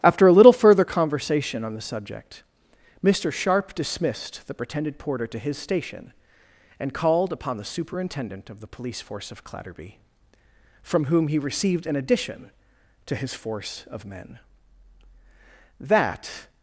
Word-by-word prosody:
After 180 +2 +7
a 180 - +9
little 220 +7 +12
further 210 -6 +7
conversation 150 -7 -2
on 110 0 -8
the 110 - -12
subject 110 -2 -11 0.6
Mister 190 -4 +2
Sharp 190 +6 -1
dismissed 160 -6 -5
the - - -9
pretended 150 +4 -7
porter 130 -6 -5
to 115 0 -10
his 145 +1 -6
station, 180 0 -7 0.7
and 135 -1 -6
called 170 +3 +1
upon 140 -6 -7
the 105 - -12
superintendent 145 - -8
of 110 -1 -17
the 110 - -16
police 120 +2 -10
force - - -12
of - - -17
Clatterby, - - -16 0.9
from 170 -4 -1
whom 165 +2 +2
he 155 +1 -1
received 170 +4 -2
an 155 -2 -3
addition 135 -2 -3 0.5
to - - -5
his 135 -2 -7
force 110 -3 -9
of - - -13
men. 95 -2 -17 1.4
That - - -1
150 Hz, 145 wpm, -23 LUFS, 120-175 Hz, 1.4 s, little